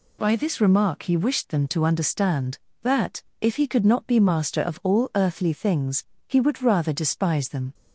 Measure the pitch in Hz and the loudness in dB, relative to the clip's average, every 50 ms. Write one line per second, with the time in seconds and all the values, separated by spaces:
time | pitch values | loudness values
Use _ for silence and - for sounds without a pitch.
0 | _ _ _ _ 220 208 220 208 294 320 - - 226 190 190 202 214 185 147 _ | _ _ _ _ 0 0 0 0 -2 -6 0 2 4 4 4 4 2 0 -2 _
1 | - - 175 165 175 247 269 - - _ - 147 143 139 - 165 156 160 165 156 | -4 -2 -2 0 0 -2 -2 -4 -6 _ -2 -2 -2 0 0 0 0 0 0 0
2 | 156 - - - 202 190 165 139 131 127 131 - _ _ _ _ - 247 269 262 | -2 -4 -2 -2 -2 0 0 -2 -2 -6 -8 -10 _ _ _ _ -2 -2 0 0
3 | 190 175 - - _ _ _ _ - 233 - - 294 254 - 247 196 202 233 254 | -2 -4 -6 -14 _ _ _ _ -4 -2 0 0 -2 0 0 2 4 4 2 2
4 | _ - 247 233 202 190 170 160 156 - - 156 - - 156 - - 185 196 220 | _ 0 2 4 4 4 2 0 -2 -2 -4 -4 -4 -4 -6 -4 -2 0 0 0
5 | 254 - - 202 190 185 - - 185 170 151 - - 208 180 147 135 135 135 - | 0 0 0 0 0 0 -2 -2 -2 -2 -2 -2 -2 0 0 0 -2 -2 -4 -6
6 | - _ - - _ _ - 262 233 294 254 - 254 247 208 175 151 165 143 - | -8 _ -20 -20 _ _ 0 2 2 2 -2 0 0 2 2 2 0 -2 -2 -2
7 | 160 - - _ 196 175 160 147 135 - - 131 131 131 - _ _ _ | -4 -6 -4 _ -2 0 0 0 -2 -4 -6 -6 -6 -6 -10 _ _ _